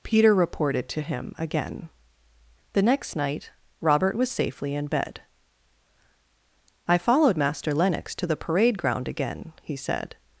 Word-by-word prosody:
Peter 220 -1 +6
reported 150 -8 0
to 155 - -3
him 150 -5 -6
again 160 -1 -4 0.8
the 200 - +4
next 250 +7 +2
night, 145 -1 -3 0.3
Robert 165 +5 +3
was 255 +2 +1
safely 140 - -1
in 145 0 -3
bed. - - -3 1.7
"I 175 0 +5
followed 245 - +4
Master 145 0 0
Lennox 175 +4 0
to 180 - -3
the 160 -2 0
parade 205 +7 +2
ground 130 -8 -1
again," 150 +2 -5
he 150 - -7
said. 135 - -4
160 Hz, 140 wpm, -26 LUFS, 145-195 Hz, 1.7 s, Peter